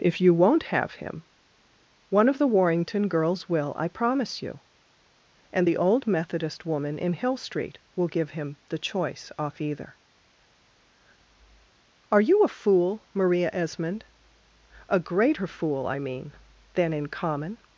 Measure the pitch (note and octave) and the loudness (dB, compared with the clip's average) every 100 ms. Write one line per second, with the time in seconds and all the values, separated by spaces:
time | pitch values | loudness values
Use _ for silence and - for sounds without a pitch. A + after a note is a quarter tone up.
0 | F3 - F3+ E3+ F#3 D#4+ - D#3 - - | 0 4 4 6 6 4 2 -2 -2 -8
1 | - D#3+ - _ _ _ _ _ _ _ | -12 -12 -16 _ _ _ _ _ _ _
2 | _ G3 A#3+ C#4 C#4+ G3+ F3+ E3+ E3+ G#3 | _ 2 2 2 2 4 4 2 0 -2
3 | G3+ E3 D#3+ F3+ - E3 C#3+ - E3+ - | 0 0 0 -2 -2 -2 -2 -4 -6 -2
4 | A#3 C4+ A3 - - - _ _ _ _ | 0 0 -4 -6 -10 -12 _ _ _ _
5 | _ _ _ _ _ - F3+ E3 F3+ A#3+ | _ _ _ _ _ 0 2 2 2 2
6 | A3+ E3+ E3 E3 D#3 - E3 D3+ D3 D3+ | 2 -2 -2 -4 -4 -6 -6 -4 -4 -2
7 | F3 E3+ B3+ C4 - D#3 - - _ - | -4 -2 -2 -4 -6 -6 -6 -10 _ -4
8 | F3 E3 D#3 D#3+ D3 D3 _ D#3+ - G3 | -2 -2 -4 -4 -8 -10 _ -8 -6 -4
9 | D3 - - - D3+ - D3+ C#3+ - - | -4 -6 -14 -8 -8 -4 -6 -6 -10 -18
10 | _ _ _ _ _ _ _ _ _ _ | _ _ _ _ _ _ _ _ _ _
11 | _ _ _ _ _ - _ _ _ _ | _ _ _ _ _ -20 _ _ _ _
12 | _ G#3 G#3+ G#4 F#4+ - G#3 F#3 F3 G#3+ | _ 2 6 6 4 2 2 4 4 -2
13 | _ G3 F#3 F3 F3 F#3 E3 - E3 G#3+ | _ 0 2 2 0 -2 -4 -4 -6 -6
14 | - _ _ _ _ _ _ - - G3 | -12 _ _ _ _ _ _ -20 -2 -2
15 | - F3 B3 D4 F#3 - D#3+ C3+ A#2+ C3+ | 0 2 2 0 -6 -4 -2 -2 -2 -4
16 | C3+ B2+ C#3+ - - _ _ F3+ E3+ D3+ | -4 -8 -10 -18 -20 _ _ 0 0 0
17 | D3 - E3+ D3 D#3 A3+ _ | -4 -4 -4 -2 -6 -12 _